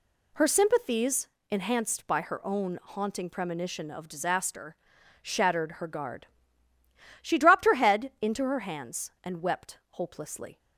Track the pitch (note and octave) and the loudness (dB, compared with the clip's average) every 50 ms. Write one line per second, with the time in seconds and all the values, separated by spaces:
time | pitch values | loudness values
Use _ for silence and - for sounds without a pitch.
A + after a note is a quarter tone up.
0 | _ _ _ _ _ _ _ - D#4 D4 - - G4+ G#4+ B4 A#4 - - A#3+ A3 | _ _ _ _ _ _ _ 2 2 4 6 4 6 6 4 2 2 0 0 2
1 | A#3 C#4 C4 - - _ _ _ _ _ G#3 G3 F3+ G3+ B3 A#3+ A3 - - - | 2 2 0 -2 -4 _ _ _ _ _ -4 -4 0 0 0 0 0 -2 -6 -6
2 | - - D#3+ D3+ F3 - D#3 - - G3 G3 G#3 G3 F3+ F3+ - _ - - G3 | -2 -2 -2 -2 -2 -4 -8 -6 -4 -4 -2 -2 -2 -2 -6 -8 _ -12 -6 -4
3 | G3+ G3+ - - F3+ F3 - - F3+ F3 E3+ E3+ F3 F3+ - - D#3+ D3+ C#3 D#3+ | -4 -4 -4 -6 -10 -8 -6 -6 -4 -4 -4 -4 -4 -6 -6 -8 -10 -10 -10 -12
4 | D#3+ D#3 - D3 - F3 F3+ F#3+ - - - - C3 D#3 - _ _ _ _ _ | -12 -14 -12 -6 -2 0 0 0 -2 -4 -8 -10 -16 -16 -20 _ _ _ _ _
5 | _ - _ _ _ - - - G3+ F#3 E3+ E3+ D#3+ D#3 D#3+ - F3 E3 D#3 D#3 | _ -20 _ _ _ -6 0 2 4 4 4 2 -2 -4 -6 -10 -10 -8 -6 -6
6 | C#3+ B2 G#2+ - - _ _ _ _ _ _ _ _ _ _ _ _ _ _ _ | -6 -6 -8 -12 -16 _ _ _ _ _ _ _ _ _ _ _ _ _ _ _
7 | - - - - _ - E4+ C#4+ C#4 E4 F#4 F#4+ - G#4+ F#4+ B3 B3+ G#3+ G3+ G#3+ | -20 -20 -20 -18 _ -2 0 6 8 8 8 8 6 4 4 6 6 4 4 4
8 | B3 C4+ _ _ G#3+ G#3+ A3 - C4+ B3+ C#4 C4 G3 F#3 D#3+ D3 B2+ A#2 - - | 0 -8 _ _ -2 -2 0 -2 -2 -2 -2 -4 -4 -6 -8 -8 -8 -10 -10 -10
9 | - - _ _ - F3+ F#3 E3 E3 F3+ D#3+ - - - - _ _ _ - - | -10 -10 _ _ -10 -8 -8 -4 -2 -2 -2 -2 -6 -20 -20 _ _ _ -8 -8
10 | F3+ E3 - - D3+ - - - A2+ - - _ _ _ _ | -8 -8 -6 -14 -12 -12 -10 -12 -12 -14 -14 _ _ _ _